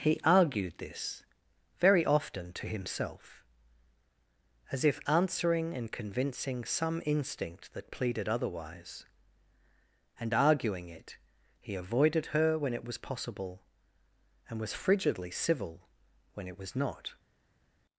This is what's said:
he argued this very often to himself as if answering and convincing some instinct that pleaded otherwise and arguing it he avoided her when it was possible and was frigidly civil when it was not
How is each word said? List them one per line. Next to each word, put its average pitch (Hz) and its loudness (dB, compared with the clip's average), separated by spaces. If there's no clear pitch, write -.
he 156 2
argued 147 4
this - -8
very 185 6
often 95 0
to - -8
himself - -6
as 131 -2
if 151 4
answering 165 2
and 117 -4
convincing 123 -2
some 165 -2
instinct 135 -2
that - -8
pleaded 117 -2
otherwise 87 -4
and 113 -2
arguing 113 2
it - -16
he 104 -6
avoided 131 2
her 160 2
when 143 -2
it 120 -4
was 120 -8
possible 98 -6
and 117 -4
was 110 -4
frigidly 147 2
civil 92 -4
when 95 -6
it 90 -8
was 98 -10
not - -4